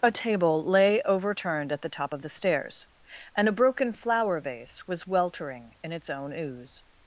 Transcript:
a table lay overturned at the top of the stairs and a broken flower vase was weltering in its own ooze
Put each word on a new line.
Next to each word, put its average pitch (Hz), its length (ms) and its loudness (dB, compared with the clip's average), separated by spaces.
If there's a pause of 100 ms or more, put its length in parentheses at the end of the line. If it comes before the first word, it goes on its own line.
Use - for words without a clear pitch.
a 240 80 6
table 175 520 2
lay 196 400 6
overturned 185 680 0
at 147 120 -4
the 165 60 -6
top 147 260 -4
of 139 100 -8
the 151 80 -8
stairs - 560 -2 (500)
and 208 120 4
a 214 40 4
broken 247 400 2
flower 220 480 0
vase 123 460 -10
was 180 220 -6
weltering 156 680 -2 (100)
in 160 80 -8
its 165 160 -8
own 139 260 -6
ooze 127 500 -8 (220)